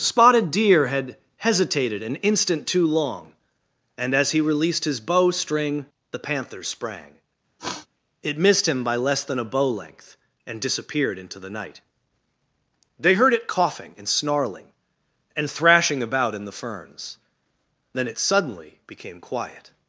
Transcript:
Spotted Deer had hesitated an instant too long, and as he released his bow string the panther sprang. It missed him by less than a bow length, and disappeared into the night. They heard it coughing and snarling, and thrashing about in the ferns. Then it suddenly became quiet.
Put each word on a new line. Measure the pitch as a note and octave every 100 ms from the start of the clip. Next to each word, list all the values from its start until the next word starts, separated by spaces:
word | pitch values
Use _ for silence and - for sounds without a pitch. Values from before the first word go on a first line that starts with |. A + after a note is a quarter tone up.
Spotted | - - A#3 B3 F3+
Deer | F3+ A3 E3+ B2+
had | C#3 C3 - _ _
hesitated | A3+ F#3 F#3 D3 B2 G#2
an | A2 C#3
instant | G3+ G#3 - D#3+
too | C3 F3+ E3
long, | D#3 C#3+ F#2+ D#2+ _ _ _ _ _ _
and | - B2
as | C3+ C#3
he | D#3
released | D#3 D3+ E3 E3
his | D#3 B2+
bow | A2 F3+ F3+
string | F3 - D3+ D3 D3 C#3 _ _
the | B2+
panther | - C#3+ B2 G2
sprang. | E2+ - A#2 F#2+ D2 D2 _ _ _ _ - - - _ _ _
It | D3+ D3
missed | F#3+ G3+ -
him | C3
by | A#2+ A#2+
less | C3 C#3
than | - B2+
a |
bow | A2+ C3 C#3
length, | G#2+ D#2+ - - - _ _
and | - A2
disappeared | B2+ - - D3 C3 F#2
into | F2+ G2
the | F#2+
night. | G#2+ F2+ - _ _ _ _ _ _ _ _ _ _ _ _
They | D#3
heard | F#3+ C4
it | A#3 -
coughing | - E3+ - E2 D#2
and | G2+
snarling, | - D3 D3 B2 F2 - _ _ _ _ _ _ -
and | D3
thrashing | - E3 E3+ E3 C#3
about | A#2 C3 A#2+
in | G#2
the | G2+
ferns. | - B2 G2 D#2+ - - - _ _ _ _ _ _ _
Then | C3 B2
it | A2+
suddenly | - G3 D#3+ F2+ D2+ _ -
became | G#2+ G#2 F2
quiet. | - B2 G#2 - - _